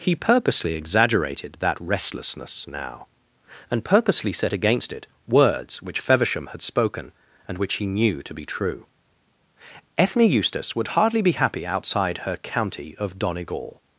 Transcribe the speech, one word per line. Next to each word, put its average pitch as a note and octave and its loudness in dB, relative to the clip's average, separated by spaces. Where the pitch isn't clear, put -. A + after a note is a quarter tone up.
He F3 2
purposely D#3 2
exaggerated D#2+ 2
that F2 0
restlessness - -4
now, C2+ -10
and A#2 0
purposely F#3+ 4
set - 0
against G#2 0
it - -12
words G2 4
which F2+ -8
Feversham A#2+ 2
had E2 -10
spoken G2+ -2
and F2+ -4
which F#2+ -2
he G#2 -4
knew G2 2
to - -10
be D2+ -10
true. - -4
Ethne G#3+ 4
Eustace D3 2
would A2+ -2
hardly A3 4
be F#3 4
happy A#2 0
outside F2+ 0
her F2+ -4
county E2+ -4
of F#2+ -4
Donegal. E2+ -4